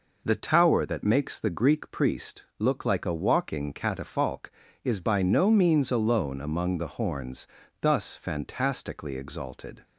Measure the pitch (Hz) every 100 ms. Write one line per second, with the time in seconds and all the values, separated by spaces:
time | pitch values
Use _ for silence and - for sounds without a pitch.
0 | _ _ 104 107 - 160 175 98 76 80
1 | 104 127 131 - 107 82 127 151 - -
2 | 139 64 - - - _ 113 131 120 95
3 | 98 82 98 156 - 76 73 - 107 95
4 | 85 - 131 65 - _ - _ 131 101
5 | 98 101 92 123 196 220 175 156 131 120
6 | 110 117 73 67 76 80 90 90 80 -
7 | 104 71 64 65 - - - _ 151 131
8 | - - - 76 - - 131 - - 73
9 | 76 67 69 78 65 64 60 - _